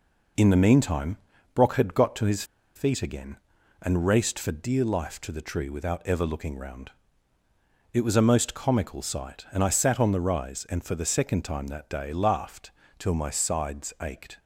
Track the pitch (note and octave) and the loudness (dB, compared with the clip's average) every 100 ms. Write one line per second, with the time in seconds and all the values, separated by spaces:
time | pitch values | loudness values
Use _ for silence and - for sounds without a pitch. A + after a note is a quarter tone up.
0 | _ _ _ - G#2 F#2 G2 C#3 - D#2 | _ _ _ 4 6 8 8 6 4 -4
1 | D2 G2+ _ _ _ - B2 - G2+ A2 | -4 -10 _ _ _ 2 2 2 0 2
2 | A#2+ - G#2 G2+ - _ _ - C#3 C3 | 0 2 -2 -2 -6 _ _ -4 -4 -2
3 | D2 C#2+ C2+ C#2+ _ _ _ _ F2+ F2 | -6 -8 -12 -16 _ _ _ _ -2 0
4 | F2 A2 - - - D#2 A#2 C3 A#2 F#2+ | 4 2 2 -4 -6 -6 -2 0 0 -2
5 | D2+ - - D#2 - - C#2 D2 E2+ F2 | -4 -10 -10 -10 -6 -6 -4 -6 -4 -4
6 | - E2+ E2+ D#2 E2 C#2 C2+ C2 C2+ _ | -2 -2 -2 -4 -8 -8 -12 -14 -18 _
7 | _ _ _ _ _ _ _ _ _ A#2+ | _ _ _ _ _ _ _ _ _ -2
8 | A#2 G#2+ A2+ A#2+ - - - B2 F2+ C2+ | 2 4 6 6 2 -4 0 0 -2 -8
9 | - - C2 - - F#2+ F#2+ - C3+ B2 | -8 -8 -8 -16 -8 0 2 2 2 2
10 | A2 G2 F2+ E2+ C2 C#2 - F2 - E2 | 2 2 0 -2 -4 -12 -6 -6 -4 -4
11 | E2 - C3+ F#2 - D2 C#2 D2 - D2+ | -2 -2 0 -2 -2 -6 -6 -10 -8 -8
12 | C#2 E2 G#2 D#2+ - - - _ _ _ | -6 0 0 0 -4 -18 -20 _ _ _
13 | G2+ E2 D2 - - E2 D2 D2 - - | -2 -2 -2 -4 -2 -2 -4 -8 -14 -10
14 | D#2 C2 - - | -10 -10 -18 -20